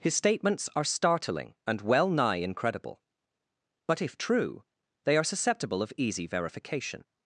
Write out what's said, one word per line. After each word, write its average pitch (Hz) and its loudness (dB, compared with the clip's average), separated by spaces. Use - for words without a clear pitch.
His 165 0
statements - 2
are 151 2
startling 107 0
and 110 0
well 127 4
nigh 123 2
incredible, 92 -4
but 160 0
if - -4
true, 214 -2
they 143 4
are 156 4
susceptible 139 -2
of 107 -6
easy 107 -2
verification. - -6